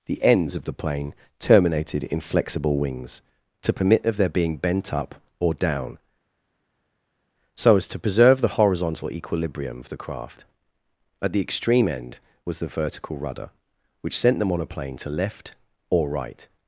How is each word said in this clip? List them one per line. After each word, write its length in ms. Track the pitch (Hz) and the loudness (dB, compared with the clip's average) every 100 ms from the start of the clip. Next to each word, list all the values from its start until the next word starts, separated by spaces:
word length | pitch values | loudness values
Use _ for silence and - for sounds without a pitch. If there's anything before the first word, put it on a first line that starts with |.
| - | -6
The 140 | - | 0
ends 320 | 120 110 82 | 4 4 2
of 80 | 87 | -4
the 100 | 76 | -6
plane 400 | 71 78 71 71 - _ _ | -6 -6 -4 -6 -12 _ _
terminated 640 | - 110 90 78 78 76 | 6 6 6 0 -2 -4
in 160 | - 80 | -4 -6
flexible 580 | - 90 - 80 73 71 | 0 -2 0 -2 0 0
wings, 440 | 71 64 62 - _ _ _ _ | -2 -6 -12 -14 _ _ _ _
to 100 | - | 0
permit 320 | - 95 110 | 2 2 4
of 120 | 113 104 | 2 0
their 120 | 90 | 0
being 280 | 90 82 76 | 0 -2 -2
bent 360 | 87 95 - | -2 -2 -2
up 220 | 73 69 - _ _ | -4 -6 -14 _ _
or 140 | 87 | -2
down, 460 | 78 87 71 62 60 _ _ _ _ _ _ _ _ _ _ _ _ _ _ _ - | 0 -2 -2 -6 -12 _ _ _ _ _ _ _ _ _ _ _ _ _ _ _ 2
so 200 | 120 101 | 6 6
as 120 | - | 2
to 100 | 90 | -2
preserve 420 | 107 95 120 135 | 0 6 6 6
the 160 | 120 - | 0 2
horizontal 540 | 104 90 85 80 76 | 2 2 -2 -4 -6
equilibrium 680 | 85 - 82 82 73 67 60 | -8 -6 -4 -4 -6 -8 -10
of 80 | - | -12
the 80 | 69 | -12
craft. 480 | - 67 60 - - _ _ _ _ _ _ _ | -10 -10 -10 -16 -20 _ _ _ _ _ _ _
At 120 | 95 | -2
the 80 | 98 | -2
extreme 480 | - - - 123 101 | 0 -2 2 4 2
end 320 | 65 62 - _ _ | -2 -10 -16 _ _
was 140 | - 82 | -8 -6
the 100 | 78 | -6
vertical 480 | - 76 - - 73 | -2 -4 -4 -8 -8
rudder, 340 | 69 53 50 _ _ _ _ _ | -8 -8 -12 _ _ _ _ _
which 180 | 85 - | 0 4
sent 200 | 120 107 | 4 4
the 60 | |
monoplane 520 | 98 87 78 78 69 64 | 0 0 -4 -8 -8 -8
to 120 | 71 | -6
left 460 | 76 101 - - - _ _ _ | -4 -4 -6 -18 -20 _ _ _
or 180 | 87 73 | 0 0
right. 400 | 73 58 - - _ | -4 -8 -12 -20 _